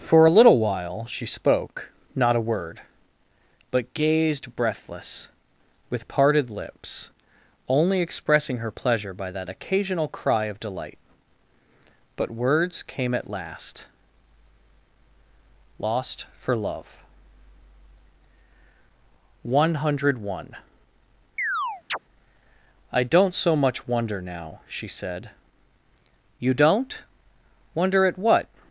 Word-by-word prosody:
For 160 0 +7
a 160 - +9
little 225 - +9
while 100 0 -2
she - - -5
spoke - - 0 0.2
not 120 -2 +3
a 115 -1 0
word, 95 -8 -4 0.9
but 125 0 -2
gazed 155 -5 +1
breathless, 115 -4 -2 0.6
with - - -5
parted 140 -2 +3
lips, 105 - -5 0.6
only 170 +8 +3
expressing 150 -5 +2
her 115 -1 -5
pleasure 105 -3 -2
by 95 0 -7
that 95 -1 -8
occasional 185 - -2
cry 110 -6 -1
of 105 -1 -8
delight; 100 -5 -9 1.2
but - - -3
words 150 +10 +1
came 125 -2 -4
at 120 - -4
last. 90 -6 -6 1.9
Lost 115 +4 -2
for 125 - -1
Love. 110 -3 -5 2.6
One 150 +7 +2
hundred 145 -4 0
one" 100 -3 -8 2.4
I 125 0 +2
don't 180 +7 +4
so 170 -4 +4
much 135 -4 0
wonder 115 -5 -2
now," 85 -3 -11
she - - -6
said." - - -2 1.1
You 130 +1 +2
don't 160 - +3 0.7
wonder 190 +3 +3
at 185 -1 0
what 225 +4 +4
125 Hz, 100 wpm, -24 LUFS, 110-160 Hz, 2.6 s, a